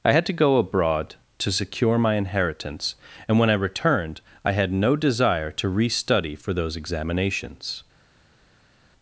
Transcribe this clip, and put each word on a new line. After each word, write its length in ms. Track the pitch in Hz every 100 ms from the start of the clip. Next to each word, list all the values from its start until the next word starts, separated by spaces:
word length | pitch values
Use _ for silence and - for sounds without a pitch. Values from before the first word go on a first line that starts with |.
I 100 | -
had 140 | 139 170
to 60 |
go 240 | 170 147 131
abroad 580 | 95 98 82 78 78 - _ _
to 120 | -
secure 480 | 95 101 - 113 117
my 160 | 113
inheritance, 800 | 107 98 98 87 78 76 78 - - - - -
and 120 | 110
when 100 | 113
I 60 |
returned 680 | 104 95 - 165 123 80 78 _ -
I 80 | -
had 180 | 98 95
no 240 | 95 107
desire 560 | 151 151 117 120 85 78
to 140 | - 101
restudy 680 | 95 117 - - 110 82 73
for 160 | -
those 240 | 87 82 82
examinations. 1040 | 78 82 80 87 95 - - 67 - - _ _ _ _ _ _ _ _ _ _ _ _